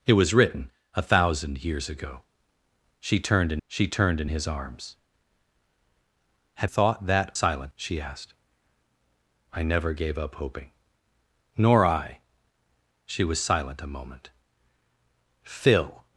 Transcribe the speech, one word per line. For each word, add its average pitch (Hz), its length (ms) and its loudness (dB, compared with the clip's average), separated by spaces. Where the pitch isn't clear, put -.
It 120 60 6
was 95 200 4
written 107 380 2
a 90 80 -2
thousand 78 600 2
years 76 240 -6
ago." 71 360 -12
She - 200 0
turned 90 320 2
in 76 160 -4
she - 200 -2
turned 90 320 0
in 76 100 -4
his 76 180 -4
arms. 67 500 -10
"Have - 160 -2
thought 104 400 0
that 95 300 0
silent?" 71 380 -2
she - 240 -10
asked. 69 360 -12
"I 82 120 -6
never 80 320 0
gave 76 240 -4
up 73 160 -8
hoping." 71 380 -12
"Nor 110 300 6
I". 78 340 -2
She - 180 -4
was 80 180 -2
silent 71 380 -2
a 71 140 -10
moment. 64 340 -14
"Phil." - 640 2